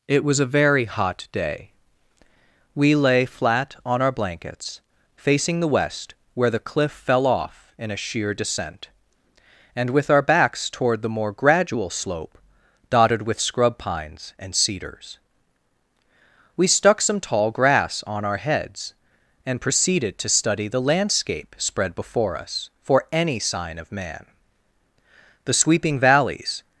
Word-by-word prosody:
It 140 0 +2
was 145 -1 +2
a 140 - +3
very 145 -1 +3
hot 95 -4 -4
day. - - -6 1.0
We 145 +1 +4
lay 130 -3 +4
flat 125 +1 -1
on 125 0 -1
our 135 +1 +3
blankets, 105 -9 -8 0.3
facing 145 +4 0
the 170 - 0
west 145 - -2 0.2
where 120 0 +1
the 115 -1 -3
cliff 150 +6 -2
fell 130 0 +1
off - - -3
in 110 -2 -9
a 100 - -7
sheer 105 -1 -4
descent, - - -6 0.9
and 120 0 -2
with 145 +2 +1
our 145 -1 +6
backs 140 - +2
toward 120 -6 -2
the 115 - -4
more 110 -1 -4
gradual 150 - +2
slope - - -7 0.5
dotted 115 -2 +4
with 110 0 -5
scrub 120 -1 +1
pines 80 -2 -9
and 95 -1 -12
cedars. 95 -1 -1 1.4
We 180 - +3
stuck 200 +3 +6
some 210 -2 +1
tall 110 - 0
grass 130 +5 +2
on 105 0 -6
our 100 0 -2
heads - - -4 0.5
and 130 -2 -4
proceeded 175 +7 +1
to 110 - -5
study 105 0 +2
the 130 +4 -3
landscape 180 +10 0
spread - - -2
before - - -3
us - - -7
for 135 -2 +2
any 160 -6 0
sign 85 -3 -4
of 80 0 -14
man. 95 -5 -10 1.2
"The - - -2
sweeping 160 -3 +3
valleys 135 +1 +3
125 Hz, 145 wpm, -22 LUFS, 110-145 Hz, 1.4 s, our